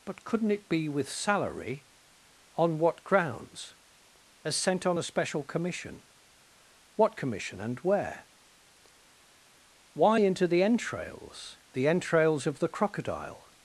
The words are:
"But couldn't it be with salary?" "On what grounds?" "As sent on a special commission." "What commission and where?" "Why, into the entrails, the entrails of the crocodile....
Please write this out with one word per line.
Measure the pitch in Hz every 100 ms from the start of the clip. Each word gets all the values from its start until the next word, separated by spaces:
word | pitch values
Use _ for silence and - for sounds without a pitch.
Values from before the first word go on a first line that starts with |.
"But | - 185
couldn't | - 220 220
it | 208 -
be | 165 156
with | 143 135
salary?" | - - 202 110 82 82 143 - - _ _ _ - _
"On | - 170 156
what | 165 -
grounds?" | - 190 165 117 - - - - _ - _ - _ _
"As | 156
sent | 147 - 185
on | 185 175
a |
special | - - 147 165
commission." | 139 165 175 - - - - _ _ _ - - - _ _ -
"What | 214 -
commission | 139 101 - 92
and | 110 123
where?" | 175 196 101 - - - - _ _ _ - - _ _ - - _ _ _ _ _
"Why, | 147 190 226
into | 196 180 180
the | 175
entrails, | 196 240 - - 78 - - - - - _
the | 131 139
entrails | 175 - 165 160 151 160
of | 139
the | 165
crocodile.... | - 208 - - 80 73 - - -